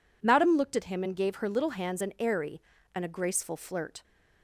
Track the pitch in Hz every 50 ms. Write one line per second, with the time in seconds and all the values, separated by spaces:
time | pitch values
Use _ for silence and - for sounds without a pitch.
0 | _ _ _ _ - 220 247 294 349 349 339 285 277 - - 240 - 180 190 185
1 | 190 190 185 180 190 196 202 - 226 202 202 240 302 - 240 190 180 180 185 185
2 | 196 196 - _ 233 233 214 180 151 147 156 - _ _ _ _ _ _ - 185
3 | 180 165 165 185 180 180 185 - - - 165 - - - 180 175 156 - _ -
4 | _ _ _ _ _ _ _ _